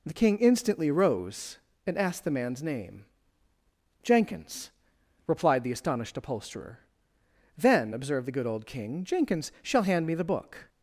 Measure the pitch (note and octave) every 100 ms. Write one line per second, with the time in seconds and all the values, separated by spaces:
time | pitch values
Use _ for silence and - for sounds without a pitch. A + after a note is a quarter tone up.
0 | - - A3 G#3 A#3+ B3 - F#3 D#3 D3
1 | F#3+ G2+ F2+ - - - _ _ - F3+
2 | F#3+ E3+ F3 C#3 B2 B2+ D#3 C3 F#2 G2+
3 | G#2 _ _ _ _ _ _ _ _ _
4 | - A#3 G#3 E2 D#2+ - - _ _ _
5 | _ _ - D#3+ E3 C3 B2 A#2+ E3+ B2
6 | A2+ - - A2+ - G#2 - A2+ _ _
7 | _ _ _ _ _ - A3+ A3 A2 A2+
8 | C3+ C#3 B2 C3+ A#2+ A2 G#2+ C3 G#2+ D#3
9 | F#3 F#4 C#4+ E3+ - - - B3+ F#3+ F3
10 | E3 E3 F3 D3 - - - _